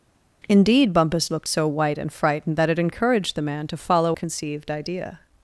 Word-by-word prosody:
Indeed, 210 +3 +6
Bumpus 165 -1 +2
looked 160 0 -4
so 160 -1 +1
white 150 0 -1
and 155 - -7
frightened 155 +1 -2
that 160 0 +2
it 165 +1 0
encouraged 210 +4 0
the 160 - -4
man 150 +1 -5
to 165 - -8
follow 165 0 +1
conceived 150 -3 -7
idea. 165 +3 -7
165 Hz, 175 wpm, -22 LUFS, 150-175 Hz, -, Indeed